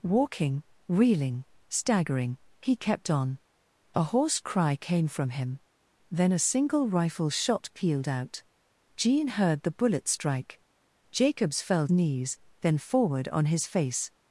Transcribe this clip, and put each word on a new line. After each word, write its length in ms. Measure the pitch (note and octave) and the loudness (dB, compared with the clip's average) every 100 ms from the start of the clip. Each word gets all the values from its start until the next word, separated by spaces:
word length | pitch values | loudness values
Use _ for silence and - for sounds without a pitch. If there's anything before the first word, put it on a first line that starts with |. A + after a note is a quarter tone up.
Walking, 600 | E3+ G#3+ C#4 - D3 C#3 - - - | 2 0 0 -2 -2 -2 -8 -20 -2
reeling, 580 | F3+ B3 F3+ C3+ B2 - - _ | 2 4 4 0 -4 -10 -20 _
staggering, 720 | - - G#3 D3+ C3 B2 B2+ - _ | -4 0 2 2 0 -2 -6 -14 _
he 160 | - | -2
kept 360 | B3+ - - - | -2 0 -2 0
on. 260 | D3 C3 C3+ _ _ _ _ _ | 0 0 -6 _ _ _ _ _
A 80 | - | -2
hoarse 380 | D#3+ A#3+ D#4 - | 0 0 0 -2
cry 360 | - F#3+ D#3 | -2 0 0
came 320 | C#3+ - F3 D#3+ | 0 -2 0 0
from 220 | - C3+ | -2 -4
him. 300 | C3 B2+ C3+ _ _ _ _ _ | -4 -6 -8 _ _ _ _ _
Then 220 | E3 F3+ | 0 2
a 80 | F3+ | 2
single 480 | - B3+ C#4+ D4+ B3 | 0 0 0 0 0
rifle 420 | F3+ E3+ - D#3 | 0 0 0 -2
shot 400 | - - A3 - | -2 -2 -2 -4
pealed 320 | - F#3 C#3+ C3+ | -4 0 0 -2
out. 340 | C3 B2+ - _ _ _ _ _ - | -4 -6 -12 _ _ _ _ _ -2
Jean 300 | A3+ C#4 D4 | 2 2 0
heard 380 | G#3 F#3 D3+ | 2 2 2
the 120 | F3 - | -2 0
bullet 320 | A#3+ D#3 - | 0 0 -2
strike. 540 | - D3+ C3 - - _ _ _ _ _ | -4 -2 -2 -6 -18 _ _ _ _ _
Jacobs 480 | - C4+ - F3 - | 0 2 2 -2 -2
fell 260 | - F3+ C#3+ | 0 0 4
knees, 480 | F3+ E3 C3+ C3 - - _ | 2 2 0 -4 -8 -16 _
then 160 | E3+ D3+ | 0 0
forward 500 | - C4 A3+ C3+ C3 | 2 0 2 0 -2
on 180 | D#3 D3+ | 0 2
his 200 | E3 - | 0 0
face. 440 | F#3+ C3+ B2+ - _ _ | -2 -2 -4 -8 _ _